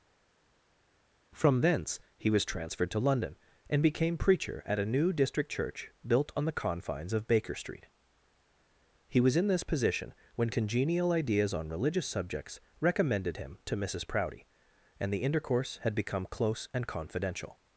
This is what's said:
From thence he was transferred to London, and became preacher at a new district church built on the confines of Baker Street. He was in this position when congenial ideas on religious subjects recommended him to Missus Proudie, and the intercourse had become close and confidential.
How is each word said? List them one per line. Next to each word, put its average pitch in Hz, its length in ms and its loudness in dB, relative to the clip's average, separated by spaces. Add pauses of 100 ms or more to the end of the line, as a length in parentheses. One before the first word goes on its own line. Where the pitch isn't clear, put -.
(1300)
From 131 280 4
thence 143 360 2 (180)
he - 140 2
was 107 160 4
transferred 85 460 -2
to 107 80 0
London, 120 360 0 (320)
and 147 140 2
became 160 340 2
preacher - 500 2
at 104 120 0
a 101 80 0
new 143 260 2
district 147 400 0
church - 400 -6 (160)
built 123 300 2
on 147 80 0
the 160 140 -4
confines 85 560 -4
of 107 120 -2
Baker - 280 2
Street. - 320 -12 (1200)
He 123 100 2
was 127 160 4
in 185 120 2
this 185 160 0
position 110 500 -2 (220)
when 117 140 0
congenial 139 680 0
ideas 107 400 2
on 80 180 -4
religious 139 360 0
subjects - 540 -6 (200)
recommended 117 560 2
him 73 300 -10
to - 100 -2
Missus 98 300 -4
Proudie, - 400 -2 (520)
and 98 140 -2
the 98 100 0
intercourse 131 600 -2
had 110 120 -2
become 101 360 -2
close - 420 -2
and 123 140 -4
confidential. 90 720 -6 (160)